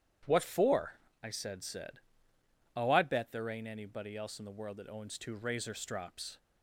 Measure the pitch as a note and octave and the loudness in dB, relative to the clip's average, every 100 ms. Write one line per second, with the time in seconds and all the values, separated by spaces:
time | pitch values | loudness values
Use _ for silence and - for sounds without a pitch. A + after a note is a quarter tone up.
0 | _ _ - E3 - - A#3+ E3+ E2 - | _ _ 4 4 4 4 6 6 2 -12
1 | _ _ A2+ - G#2+ F#2+ - F#2 E2+ - | _ _ -8 -6 -6 -6 -8 -8 -10 -14
2 | _ _ _ _ _ _ _ - A#2+ D#3 | _ _ _ _ _ _ _ 0 6 6
3 | D#3 B2+ A#2 A#2 A2+ A2+ A2+ A2 G#2 G#2+ | 6 2 0 -4 -4 -4 -6 -8 -8 -8
4 | G#2 G#2+ G#2+ - G#2 G2+ G#2+ G2+ G2 A2 | -6 -6 -8 -8 -10 -8 -8 -8 -8 -8
5 | G#2+ - - G#2+ A#2 A#2+ A2 G#2 - G#2 | -8 -10 -8 -4 -2 -2 -4 -8 -6 -6
6 | F2 - - - _ _ | -6 -10 -12 -12 _ _